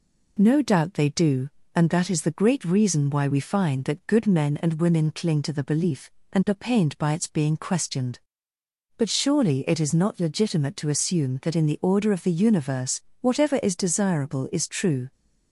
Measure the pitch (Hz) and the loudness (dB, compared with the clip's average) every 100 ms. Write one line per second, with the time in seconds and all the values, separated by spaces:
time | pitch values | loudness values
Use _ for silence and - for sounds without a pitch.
0 | _ _ _ - 208 285 254 185 156 - | _ _ _ 4 4 4 4 2 2 0
1 | 147 - 160 131 139 - - 165 165 175 | 0 2 2 2 -4 -12 -4 2 2 2
2 | 180 175 175 - 202 277 165 190 214 156 | 0 -2 -2 0 0 2 0 2 2 2
3 | 143 143 143 139 - 202 175 131 131 147 | 0 0 0 -2 -2 -2 0 -2 -4 -6
4 | - 220 220 170 147 147 170 156 175 165 | 0 0 2 2 2 0 -2 0 2 2
5 | 156 - 170 151 147 147 139 151 175 135 | 0 -2 -2 0 -2 -6 -2 0 0 -4
6 | - - _ - 185 196 226 247 156 - | -12 -20 _ -2 0 -2 0 0 0 0
7 | 151 156 - 160 151 156 - 180 - 135 | -4 -2 -4 -2 -2 -2 -4 -4 -4 -6
8 | 127 120 _ _ _ _ _ _ _ - | -6 -8 _ _ _ _ _ _ _ -4
9 | 220 - 277 294 208 135 151 160 147 160 | -2 0 0 2 2 0 0 0 2 2
10 | 202 - 170 147 214 165 139 - 151 147 | 0 -2 -4 0 0 0 -2 -4 -4 -2
11 | - 175 135 131 165 165 156 151 180 196 | -2 0 0 -2 -2 0 0 0 0 0
12 | 214 190 190 165 226 196 135 131 127 - | 0 0 -2 2 2 2 0 -4 -4 -8
13 | - - 254 247 294 262 - 180 185 185 | -10 -4 -2 0 0 0 -2 -2 -2 0
14 | 196 160 139 139 135 165 - - 190 131 | 0 0 -2 -4 -4 -4 -6 -2 -2 -2
15 | 127 _ _ _ _ | -6 _ _ _ _